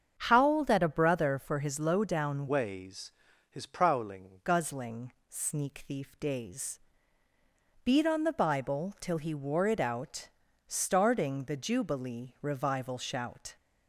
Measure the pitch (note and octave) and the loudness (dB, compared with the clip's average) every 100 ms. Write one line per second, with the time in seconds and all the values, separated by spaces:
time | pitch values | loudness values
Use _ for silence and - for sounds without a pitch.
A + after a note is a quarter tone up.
0 | _ _ - A#3+ C#4+ D#4 C4+ G3+ E3+ E3 | _ _ 6 6 8 4 4 4 4 4
1 | D#3+ E3+ D3 C3+ - D3 D3 C#3 D#3 F#3 | 4 4 2 0 -2 -2 -2 -2 0 2
2 | G#3+ E3+ D3 C#3 C#3 C#3 A2 F#2+ F#2+ F#2+ | 2 0 0 -2 0 0 0 -6 -12 -14
3 | - _ _ _ _ - - - F3+ C3+ | -18 _ _ _ _ -16 -14 2 4 4
4 | G#2+ F#2+ F#2+ F#2+ - F3 D#3 C3+ A#2+ A2+ | -2 -10 -16 -8 0 0 0 -6 -8 -8
5 | B2 _ _ - - D3+ C#3+ - - C#3 | -12 _ _ -8 -4 -4 -4 -8 -8 -8
6 | C3+ - D3+ C3 A2 C3 - - _ _ | -8 -6 -4 -4 -6 -10 -10 -12 _ _
7 | _ _ _ _ _ _ _ _ - C#4 | _ _ _ _ _ _ _ _ 2 4
8 | D#4+ D#4+ D#4+ - E3+ C#3 B2+ C#3 F#3 - | 4 2 0 2 2 2 -2 -4 -4 -8
9 | - E3 D#3+ D3 C#3 D#3 G3+ A3 B2 A#2+ | -4 -4 -2 -6 -2 0 2 2 0 -2
10 | C#3+ - - _ _ _ _ - - F#3 | -6 -12 -16 _ _ _ _ -4 2 4
11 | G#3+ A#3+ C#3+ C3+ C3 C#3+ D#3+ B3 F3+ C#3+ | 4 2 0 -2 -4 -6 0 -2 0 -4
12 | B2+ A#2 B2+ _ D3 C#3 C#3 C3+ B2+ B2+ | -4 -8 -10 _ -4 -2 0 -2 -4 -6
13 | - B2+ A#2+ - - - _ _ | -6 -6 -6 -10 -18 -18 _ _